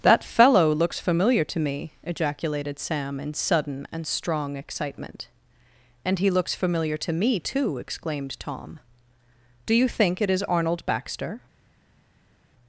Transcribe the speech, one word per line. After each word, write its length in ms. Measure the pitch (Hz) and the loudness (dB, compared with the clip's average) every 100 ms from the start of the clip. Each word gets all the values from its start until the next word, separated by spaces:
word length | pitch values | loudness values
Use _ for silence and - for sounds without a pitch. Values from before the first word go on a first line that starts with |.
"That 200 | 185 233 | 6 4
fellow 500 | - - 254 233 156 | 2 6 8 8 4
looks 260 | 156 170 - | 4 0 0
familiar 440 | - 170 208 240 | 0 2 4 2
to 160 | 151 170 | 0 -2
me," 340 | 151 139 156 _ | -2 -2 -8 _
ejaculated 760 | - 170 151 147 156 147 143 143 | -8 -2 -2 -2 -4 -4 -6 -8
Sam, 400 | - 151 139 139 | -4 -4 -4 -6
in 140 | 143 | -6
sudden 540 | 147 - 165 147 139 - | -6 0 0 0 -8 -8
and 160 | 165 160 | -8 -6
strong 480 | - - 156 143 143 | -4 -2 -2 -2 -6
excitement. 720 | - - 147 - - - - _ _ _ _ _ _ _ - | -10 -6 -6 -6 -12 -12 -18 _ _ _ _ _ _ _ -2
"And 140 | 180 | 2
he 100 | 190 | 2
looks 260 | 180 175 - | 2 0 -2
familiar 400 | 180 170 160 156 | 0 0 0 -2
to 140 | - | -2
me, 280 | 165 226 240 | 0 0 0
too," 380 | - 269 254 131 | -2 -2 0 -2
exclaimed 640 | - - 165 147 139 - | -6 -8 -4 -4 -6 -8
Tom. 400 | - 135 151 160 _ _ _ _ _ _ _ _ - | -8 -8 -10 -14 _ _ _ _ _ _ _ _ 2
"Do 80 | |
you 140 | 233 254 | 4 4
think 340 | - 185 180 | 4 2 2
it 80 | 196 | 0
is 140 | 185 | 0
Arnold 420 | - 170 165 170 - | 0 0 0 -2 -2
Baxter?" 560 | 117 - - 135 233 _ _ _ _ _ _ _ _ _ _ _ _ | -4 -4 -8 -8 -8 _ _ _ _ _ _ _ _ _ _ _ _